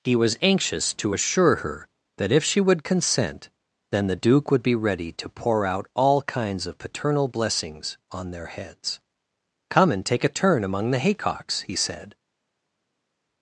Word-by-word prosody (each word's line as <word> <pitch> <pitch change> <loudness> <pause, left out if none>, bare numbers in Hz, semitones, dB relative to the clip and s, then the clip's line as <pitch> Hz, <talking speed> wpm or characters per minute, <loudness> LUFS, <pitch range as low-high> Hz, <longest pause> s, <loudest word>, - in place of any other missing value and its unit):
He 125 -1 +2
was 115 -1 +2
anxious 190 -1 +2
to - - -2
assure - - +4
her - - -9 0.3
that - - -2
if 155 +1 +4
she 200 - +3
would 185 -5 +3
consent, 135 - 0 0.4
then 100 -1 0
the 95 -1 -2
Duke 130 +12 +3
would 135 -4 +3
be 125 0 +2
ready 95 -7 -2
to - - -9
pour 110 -4 -1
out 95 +1 -3
all 140 +2 +4
kinds 100 -9 -4
of 85 - -11
paternal 145 -2 -2
blessings 105 -10 -3 0.2
on 90 -1 -9
their 85 -2 -11
heads. - - -8 0.7
"Come - - +6
and 95 +1 -5
take 120 +4 +1
a 145 - -2
turn 170 - +3
among 100 +5 -3
the 130 -1 +1
haycocks," 200 +7 -1
he - - -10
said. - - -3
115 Hz, 170 wpm, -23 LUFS, 95-140 Hz, 0.7 s, Come